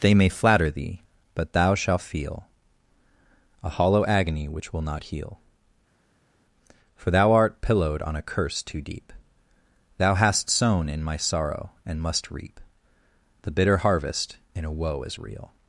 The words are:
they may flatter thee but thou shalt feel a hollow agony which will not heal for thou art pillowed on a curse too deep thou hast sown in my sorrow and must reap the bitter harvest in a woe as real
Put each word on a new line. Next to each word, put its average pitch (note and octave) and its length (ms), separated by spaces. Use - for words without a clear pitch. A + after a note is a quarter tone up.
they G#2 120
may G2 160
flatter G2 400
thee D#2 340
but E2 200
thou F2+ 200
shalt F#2+ 280
feel - 460
a F#2 60
hollow F#2+ 360
agony D#2+ 440
which D#2+ 240
will D#2+ 80
not D2+ 240
heal - 340
for - 160
thou G2 200
art A2 300
pillowed D#2+ 420
on D#2 120
a D2+ 60
curse - 420
too - 180
deep - 300
thou F#3+ 180
hast - 340
sown G2 380
in D2+ 160
my D#2 140
sorrow - 540
and D#2+ 160
must - 300
reap - 280
the - 100
bitter F#2+ 260
harvest E2+ 600
in D#2+ 100
a D#2 80
woe D#2 300
as - 180
real - 360